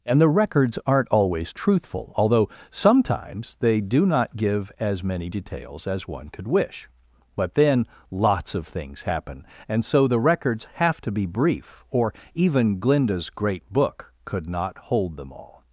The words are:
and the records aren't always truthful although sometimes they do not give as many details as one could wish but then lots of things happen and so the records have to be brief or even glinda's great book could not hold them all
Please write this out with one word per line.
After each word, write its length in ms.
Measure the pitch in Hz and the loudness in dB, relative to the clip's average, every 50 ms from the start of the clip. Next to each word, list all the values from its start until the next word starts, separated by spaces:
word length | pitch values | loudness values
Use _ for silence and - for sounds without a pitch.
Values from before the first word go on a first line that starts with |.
| _ | _
and 140 | 120 127 143 | 2 4 4
the 100 | 160 160 | 6 6
records 500 | 151 202 214 - - 147 135 120 110 - - | 4 2 0 2 2 2 2 2 0 -4 -2
aren't 240 | - 135 135 123 - | 0 0 0 2 2
always 440 | - 107 101 92 90 82 82 - - | 2 2 4 2 0 -2 -4 -6 -10
truthful 600 | - - 202 202 175 - - - 120 117 - - | -2 2 2 2 2 0 -4 -10 -10 -10 -6 -2
although 340 | - 107 107 120 117 107 - - - - _ | 0 2 4 4 2 2 0 -4 -20 -20 _
sometimes 880 | - - - 196 240 269 240 - 113 - 90 87 95 101 117 - - _ | -14 2 4 6 6 6 4 2 -4 -4 -6 -12 -12 -12 -12 -12 -8 _
they 220 | 127 117 110 110 | 0 2 2 2
do 240 | 104 95 113 139 196 | 0 0 2 2 2
not 300 | 190 165 131 120 - - | 2 2 0 -2 -2 -4
give 360 | 104 107 101 104 104 101 101 - _ | -2 -2 0 0 -2 -4 -6 -8 _
as 240 | 110 104 101 92 90 | -2 -2 -2 -2 -2
many 260 | 92 92 87 85 | -4 -4 -4 -6
details 600 | 90 85 101 90 - 95 69 - 65 71 78 - | -6 -6 -8 -8 -8 -10 -10 -10 -12 -14 -10 -6
as 200 | 101 95 98 - | -6 -6 -6 -6
one 220 | - 78 67 73 76 | -8 -12 -12 -12 -14
could 180 | - - 92 | -14 -12 -6
wish 420 | 110 151 196 - - - - - _ _ _ _ _ _ _ _ _ _ | -2 0 0 0 -2 -8 -20 -20 _ _ _ _ _ _ _ _ _ _
but 200 | - 95 87 _ | -4 -4 0 _
then 320 | 147 151 147 135 123 113 _ - - _ _ | 2 4 4 4 2 0 _ -8 -20 _ _
lots 440 | 92 92 104 107 98 90 - - - | -4 0 2 2 2 0 -2 -6 -6
of 120 | 95 80 | -6 -8
things 360 | - - 90 73 69 71 - | -6 -10 -10 -10 -10 -14 -8
happen 440 | - 95 85 78 - - - 67 - - - - - - | -6 -4 -4 -4 -6 -8 -14 -14 -16 -20 -20 -20 -8 -2
and 160 | 107 113 110 | -2 -2 0
so 220 | - - 139 139 | 2 2 2 4
the 120 | 131 123 113 | 4 2 2
records 480 | 113 156 170 - - 135 117 110 - - - | 2 2 0 0 -2 -4 -4 -4 -8 -16 -4
have 260 | - 170 170 156 - | -2 0 0 0 -2
to 80 | - 117 | -6 -4
be 140 | 101 104 98 | -2 -2 -4
brief 600 | 87 85 107 143 170 135 67 - - - - _ _ | -2 -2 0 0 0 0 -2 -8 -16 -20 -20 _ _
or 220 | - - 117 107 - - - - _ | -2 0 0 0 -4 -8 -20 -12 _
even 440 | 160 180 185 143 131 117 110 101 92 | 0 0 2 4 2 2 2 0 2
glinda's 500 | 95 123 143 147 135 107 95 90 85 - | 2 2 2 4 2 2 0 -2 -4 -8
great 420 | _ - 104 104 95 87 _ _ | _ -2 -2 -2 -2 -4 _ _
book 400 | 98 135 139 - - - - - _ _ _ | -2 0 0 0 -4 -12 -20 -20 _ _ _
could 240 | - - 92 78 85 | -6 -6 -6 -6 -4
not 280 | 87 87 90 95 - - | -4 -4 -4 -6 -8 -12
hold 380 | - - 131 113 95 87 78 | -6 -2 -2 -2 -2 -2 -6
them 160 | 71 69 67 | -10 -14 -14
all 300 | 65 - - - - - _ _ | -14 -18 -18 -20 -20 -20 _ _